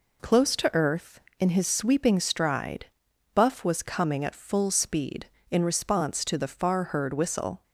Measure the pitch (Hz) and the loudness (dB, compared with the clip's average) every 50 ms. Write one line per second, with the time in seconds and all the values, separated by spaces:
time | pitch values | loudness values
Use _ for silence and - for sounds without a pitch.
0 | _ _ _ _ - - 226 240 269 - - - - - - 165 156 143 151 170 | _ _ _ _ 0 4 4 4 4 4 0 0 -2 0 2 4 2 2 0 -2
1 | - - - - _ - _ _ 185 185 170 196 175 - - - - 220 277 277 | -6 -14 -20 -20 _ -20 _ _ 0 2 2 2 0 0 -2 -2 2 2 0 4
2 | - 247 202 180 - - - - 165 151 139 117 - - 73 - - _ _ _ | 4 4 2 4 0 -2 -2 0 0 0 0 -2 -4 -6 -10 -10 -12 _ _ _
3 | _ _ _ _ _ _ _ 202 220 254 254 - - 180 165 - - - - - | _ _ _ _ _ _ _ 4 4 4 2 -2 -2 -2 -2 -2 -6 -8 -2 -2
4 | 180 151 147 135 143 143 - - - - - 202 202 196 190 - - - - 156 | 0 0 0 -2 -2 -6 -8 -10 -8 -2 -2 0 0 0 0 -2 -2 0 -2 -4
5 | 139 - - - - _ _ _ _ _ - 175 170 170 170 - - - 208 185 | -2 -4 -8 -10 -12 _ _ _ _ _ 0 0 0 0 -2 -4 -2 0 0 0
6 | 160 139 - - - - 175 143 135 135 - _ - 180 185 185 180 - - 147 | 0 -2 -4 -6 -4 -4 -2 -4 -4 -6 -4 _ -2 0 0 0 -2 -2 -4 -4
7 | 139 131 143 139 165 - - - - 95 - - _ _ | -2 -2 -2 -2 -2 -2 -2 -4 -4 -6 -8 -10 _ _